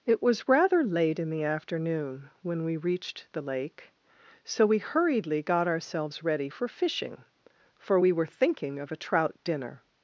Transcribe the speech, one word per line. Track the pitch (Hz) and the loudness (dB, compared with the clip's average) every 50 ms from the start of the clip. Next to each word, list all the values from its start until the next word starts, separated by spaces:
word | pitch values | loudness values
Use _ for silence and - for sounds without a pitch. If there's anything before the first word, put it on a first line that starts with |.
| _ | _
It | - 226 - | 2 0 2
was | - 247 233 - - | 4 2 2 2 2
rather | - 262 285 349 381 370 349 294 | 4 4 4 6 4 4 2 2
late | 208 170 170 165 160 160 170 | 2 2 2 2 2 2 0
in | 165 160 | -2 -2
the | 160 156 151 | -2 -2 0
afternoon | 151 151 156 - - 175 160 160 165 165 156 147 135 131 139 139 135 _ _ | 0 -2 -2 -4 -6 -4 -2 -2 0 -2 -2 -2 -4 -8 -10 -14 -20 _ _
when | - 175 170 165 160 | -6 -4 -4 -2 -2
we | 165 165 | -2 -4
reached | 156 151 175 180 180 - - - - - _ - | -2 -2 -2 -2 -2 -4 -12 -14 -14 -18 _ -10
the | 160 | -8
lake, | 143 143 135 131 131 165 _ - - _ _ _ _ _ _ _ _ - - _ _ | -6 -4 -4 -4 -4 -6 _ -18 -20 _ _ _ _ _ _ _ _ -20 -20 _ _
so | - - - 220 | -10 2 4 4
we | 208 220 208 | 6 4 2
hurriedly | - - - 311 349 339 277 226 - 160 151 151 151 | 0 0 0 2 2 4 2 0 0 0 -2 -2 0
got | - 175 175 175 | 0 0 2 2
ourselves | 175 165 165 - - - 160 151 151 147 - 156 | 0 0 -2 -4 -6 -4 -4 -4 -4 -8 -4 -2
ready | 165 151 147 139 | -2 0 0 -2
for | 143 - - 240 | -6 -4 -6 -6
fishing, | 240 - - 359 339 - - - - - - - _ _ _ _ - _ _ _ _ _ _ | -6 -4 -4 -4 -2 -2 -4 -8 -8 -10 -14 -20 _ _ _ _ -20 _ _ _ _ _ _
for | - - 202 | -2 2 4
we | 180 180 185 | 4 4 4
were | 175 165 165 | 4 2 -2
thinking | 156 _ _ 262 339 311 - 165 139 139 | -4 _ _ 0 0 0 -2 -6 -8 -6
of | 143 143 143 | -8 -8 -10
a | 156 | -10
trout | - - - - 165 160 151 - _ _ | -12 -6 0 0 2 2 0 -4 _ _
dinner. | - 160 143 131 123 139 135 _ _ _ _ | -4 -4 -4 -4 -8 -12 -14 _ _ _ _